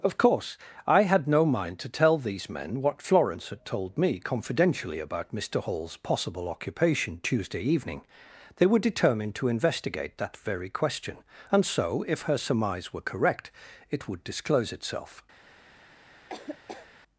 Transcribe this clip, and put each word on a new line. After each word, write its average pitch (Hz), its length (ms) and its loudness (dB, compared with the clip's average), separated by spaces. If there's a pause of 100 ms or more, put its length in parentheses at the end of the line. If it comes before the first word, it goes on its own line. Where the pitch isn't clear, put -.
Of - 140 2
course 190 400 4 (300)
I 175 160 8
had 175 240 4
no 151 180 6
mind 95 340 0
to 123 100 -8
tell 160 280 4
these 107 320 -4
men 80 320 -4
what 139 220 -2
Florence 120 460 2
had - 140 -12
told 98 360 -4
me 151 200 2
confidentially 123 760 0
about 80 360 -6
Mister - 260 -4
Hall's 82 360 -6
possible 90 540 -4
occupation 107 720 -2
Tuesday 101 400 -2
evening. 104 400 -2 (540)
They 175 100 4
were 226 240 4
determined 107 460 2
to 131 120 -2
investigate 107 680 -2
that - 200 -6
very 95 340 -6
question, - 460 -4 (340)
and 202 140 4
so, 107 420 0
if 165 140 -2
her 143 160 0
surmise 104 560 -2
were 82 160 -8
correct, 139 420 -2 (380)
it - 180 -6
would 92 160 -8
disclose 120 480 0
itself. - 500 -10 (2000)